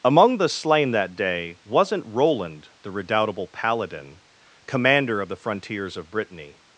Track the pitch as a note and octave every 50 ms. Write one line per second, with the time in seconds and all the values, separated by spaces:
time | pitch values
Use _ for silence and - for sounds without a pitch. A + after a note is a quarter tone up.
0 | - B2+ C#3 E3 G3 B3 B3+ G3+ F#3 D3+ - - - D#3 D#3 D3+ D3 C3 A#2 G#2+
1 | F#2+ F#2 F2+ G2 G2+ F#2 F2+ F2 E2+ E2+ E2+ _ _ G2+ A2+ D#3 G3 G3 G#3+ F3+
2 | - - G#2 A#2+ C#3+ E3 D3+ A2 F2+ E2 D#2 D2+ - - _ _ - G#2 F#2 G2+
3 | F#2 E2 A2 G#2+ A2 G#2+ F#2+ G#2 F#2 - - - - A2+ A#2 A#2 G2+ F2 E2+ D2+
4 | C#2+ C#2 C#2+ F2+ _ _ _ _ _ _ _ _ _ - - B2+ B2 C3 C#3 C#3+
5 | C#3 A#2+ A2 G2+ G2 F2 G2 - - A#2 G#2 G2 - - A2 G2+ G2 F#2 - F#2+
6 | E2 D#2+ F#2+ A2 G#2+ - F#2 E2 D2 C#2+ C#2 _ _ _ _